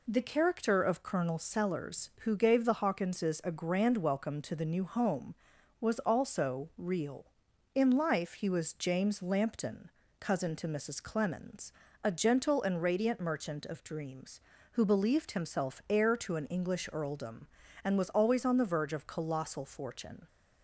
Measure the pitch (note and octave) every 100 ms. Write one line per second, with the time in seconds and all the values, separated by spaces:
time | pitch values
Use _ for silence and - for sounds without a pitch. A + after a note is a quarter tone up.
0 | - A#3 B3 D4 E4+ F4 - F#3+ - E3+
1 | - F#3+ E3+ E3 - A3 G#3 D3+ - -
2 | - - A3+ G3+ A3+ A#3+ A#3 G#3+ G3+ G3
3 | F#3 F3+ E3 D#3 F#3 D#3+ E3 F#3 A#3 A#3
4 | D#3 C#3 D3+ D3 - D#3 D#3+ F3 F#3 A#3+
5 | A#3 C#3+ - - _ _ _ _ A3+ A3+
6 | - A#3 C#4 - C3+ C3 D#3 - F3 F#3
7 | C#3+ C3+ - _ _ _ _ C4+ C4 B3+
8 | D#4+ G3+ F3 - G3+ F3+ D#3+ - F3+ F3+
9 | G3+ G3+ F3+ G3 A3+ - A#2 - - _
10 | _ _ - F#3+ F3+ D#3+ E3 D3 - -
11 | - A3 G#3 C3+ - - - - - _
12 | G#3+ E3 A3 B3+ D4+ C#4+ F#3+ F3 F3 F3+
13 | A3 A#3 E3+ D3+ - D3 - D#3+ - D#3
14 | C#3 C3 - - _ - - - G#3 G3+
15 | G#3+ D4+ - F#3+ D#3+ - C3+ - - G#3
16 | A3 A#3 - E3 C#3+ F3+ F3+ F3+ - D#3
17 | C#3+ D3 A#2 A2 - - - - G3 G3
18 | F3+ G#3+ A3 B3+ B3+ B3+ A3 E3 D3 D3+
19 | - - D#3+ D#3+ D#3+ D3+ C3+ - C3 -
20 | - - - _ _ _